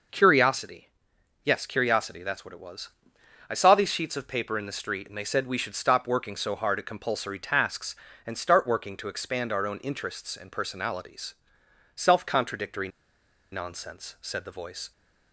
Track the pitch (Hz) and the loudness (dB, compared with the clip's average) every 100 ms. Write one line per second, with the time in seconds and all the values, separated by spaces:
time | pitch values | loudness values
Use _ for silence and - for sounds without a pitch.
0 | _ - 196 143 127 131 101 90 _ _ | _ 6 8 8 6 4 -10 -16 _ _
1 | _ _ _ _ 143 131 - 135 123 113 | _ _ _ _ 0 0 0 0 4 2
2 | - 87 92 95 92 87 90 92 - _ | 2 -8 -6 -6 -10 -14 -14 -12 -14 _
3 | _ _ _ - - 113 185 196 202 - | _ _ _ -20 -10 6 8 8 6 -2
4 | 160 143 - 127 113 110 101 - - 95 | -4 -6 -4 -4 -2 -4 -4 -8 -6 -6
5 | 101 104 104 139 127 127 113 - - 127 | -6 -8 0 0 0 -4 -4 0 2 2
6 | - 123 110 98 110 101 107 98 - 107 | 2 -2 -2 -6 -4 -2 0 0 -4 -6
7 | - 107 101 98 - 143 113 - - - | -4 -2 -4 -8 0 0 0 -4 -10 -12
8 | - - - 113 - 175 123 113 104 98 | -20 -14 -10 -6 4 4 4 -2 -2 -8
9 | 104 - - 127 120 101 101 101 143 135 | -8 -8 -6 -4 -2 -2 -2 -4 -6 -6
10 | 95 - - - 95 - 101 95 107 92 | -6 -8 -12 -12 -10 -6 -6 -4 -4 -6
11 | - - - - _ _ _ _ _ - | -10 -14 -14 -14 _ _ _ _ _ 0
12 | - 180 - 139 120 101 101 - 95 _ | 4 4 4 0 0 -4 -6 -4 -6 _
13 | _ _ _ _ _ 95 90 87 - 85 | _ _ _ _ _ -8 -8 -10 -14 -14
14 | - - - 92 92 90 87 90 - _ | -16 -14 -10 -8 -8 -10 -12 -12 -16 _
15 | _ _ _ | _ _ _